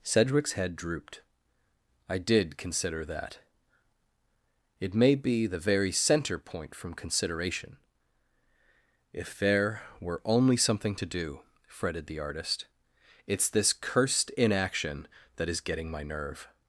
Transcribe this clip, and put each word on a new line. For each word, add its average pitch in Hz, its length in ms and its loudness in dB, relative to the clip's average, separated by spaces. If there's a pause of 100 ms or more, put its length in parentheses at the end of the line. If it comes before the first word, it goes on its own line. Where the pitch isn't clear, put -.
Sedgwick's 131 500 2
head 90 220 -2
drooped. 82 460 -8 (840)
"I 92 100 -4
did 92 400 2
consider 82 480 -4
that." - 340 -8 (1400)
"It 92 140 -4
may 123 220 8
be 120 320 0
the 90 120 -4
very 98 320 2
center 139 460 2
point 78 380 -10
from 87 180 -10
consideration." 85 840 -4 (1300)
"If - 280 -10
there 101 420 2 (180)
were 87 240 -6
only 123 340 6
something 104 380 0
to 101 100 -4
do!" 82 360 -6 (240)
fretted 82 400 -6
the 78 140 -8
artist. 73 460 -6 (600)
"It's - 220 0
this - 240 2
cursed - 600 0
inaction 95 760 0 (280)
that 82 120 -2
is 85 140 -2
getting 80 280 -4
my 78 140 -6
nerve!" 76 440 -8 (220)